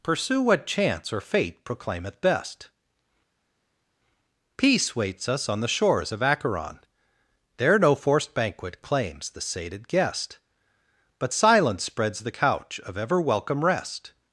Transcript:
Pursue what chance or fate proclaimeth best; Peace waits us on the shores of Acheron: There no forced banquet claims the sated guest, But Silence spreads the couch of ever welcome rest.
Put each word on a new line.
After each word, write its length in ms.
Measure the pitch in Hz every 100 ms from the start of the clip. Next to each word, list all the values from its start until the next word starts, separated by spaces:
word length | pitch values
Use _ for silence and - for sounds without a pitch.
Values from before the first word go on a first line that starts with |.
Pursue 380 | - 160 - 269
what 240 | 247 180
chance 480 | - - 190 85 -
or 80 | 107
fate 420 | - 208 92 -
proclaimeth 580 | - 123 - 87 92 -
best; 480 | 185 147 - - - _ _ _ _ _ _ _ _ _ _ _ _ _ _ _ _ _ _ -
Peace 380 | 269 254 -
waits 320 | 120 98 95 -
us 220 | 135 -
on 120 | 104
the 60 | 117
shores 460 | - 208 110 82
of 100 | 104
Acheron: 580 | 131 147 131 90 78 - _ _ _ _ _ _ _ -
There 220 | 131 208
no 160 | 160 139
forced 380 | - 147 -
banquet 480 | - 113 - 90 -
claims 480 | - 139 92 71 -
the 100 | -
sated 480 | - - 85 98 120
guest, 500 | 175 139 - - - _ _ _ _ _ _ _ _
But 160 | -
Silence 500 | - 214 226 143 95
spreads 380 | - - 107 101
the 100 | 113
couch 520 | - 156 85 - -
of 180 | - 92
ever 220 | 113 180
welcome 440 | 151 107 - 143
rest. 500 | 165 170 - - - _ _